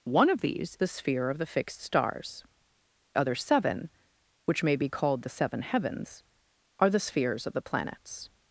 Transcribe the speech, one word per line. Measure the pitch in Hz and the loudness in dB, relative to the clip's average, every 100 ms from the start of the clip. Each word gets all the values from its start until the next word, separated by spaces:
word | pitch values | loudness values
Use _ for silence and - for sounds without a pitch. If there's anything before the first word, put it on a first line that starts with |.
One | - 143 302 | 2 4 6
of | 359 | 4
these | - - - - | -2 -4 -8 -2
the | 185 | -2
sphere | - - 127 127 | -2 -2 0 -2
of | 147 | -2
the | |
fixed | 165 139 - - | -2 -2 -2 -10
stars; | - - 117 - - - - _ _ _ _ _ _ - | 0 0 0 -4 -12 -16 -20 _ _ _ _ _ _ 0
other | 135 | 0
seven, | 120 - 285 - - 165 _ _ _ _ _ | -2 2 4 4 -2 -8 _ _ _ _ _
which | - 170 | -2 2
may | 156 139 | 2 2
be | 139 | 0
called | - 147 131 | 0 0 0
the | 127 | -4
seven | - 135 117 | -2 -2 -2
heavens, | - 254 139 - - - _ _ _ _ _ - | -2 0 0 -4 -10 -14 _ _ _ _ _ 2
are | 196 | 4
the | 202 | 4
spheres | - 151 123 113 - | 0 0 0 -2 -4
of | |
the | 131 | -6
planets. | - 117 - - - - - _ _ | -4 -4 -4 -8 -16 -16 -16 _ _